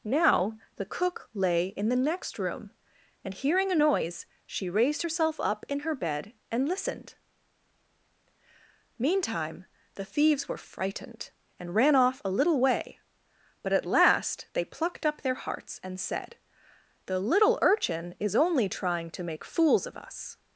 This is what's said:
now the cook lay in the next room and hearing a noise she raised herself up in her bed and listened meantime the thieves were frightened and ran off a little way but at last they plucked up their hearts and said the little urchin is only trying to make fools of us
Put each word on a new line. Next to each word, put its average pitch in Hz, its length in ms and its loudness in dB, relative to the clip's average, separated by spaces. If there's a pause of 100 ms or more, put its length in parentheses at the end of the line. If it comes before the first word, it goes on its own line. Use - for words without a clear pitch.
now 220 540 2 (200)
the 196 80 -4
cook - 480 -4
lay 180 340 2 (100)
in 208 120 0
the 254 120 2
next - 380 -4
room 190 320 -4 (520)
and 190 120 -6
hearing 370 360 0
a 330 100 2
noise 190 480 0 (180)
she - 240 -6
raised 240 340 2
herself 320 400 -2
up 208 280 -2
in 285 100 -2
her 294 160 -2
bed 160 400 -4 (160)
and 262 180 0
listened - 460 -6 (1800)
meantime 220 680 -2 (300)
the 196 100 -6
thieves 294 420 2
were 226 120 -4
frightened - 720 -8 (280)
and 175 160 -8
ran 277 200 4
off 254 280 4
a 196 80 -2
little 269 300 4
way 247 380 0 (640)
but 190 100 0
at 190 140 2
last 220 640 2
they - 120 0
plucked - 420 -4
up 302 160 -2
their 254 180 -2
hearts - 420 -8
and 185 160 -8
said - 380 -6 (680)
the 185 120 -2
little 277 440 4
urchin 175 560 0
is 190 160 -2
only 285 340 4
trying 170 400 -2
to - 140 -8
make 165 220 -6
fools 302 420 4
of - 100 -10
us - 400 -14 (180)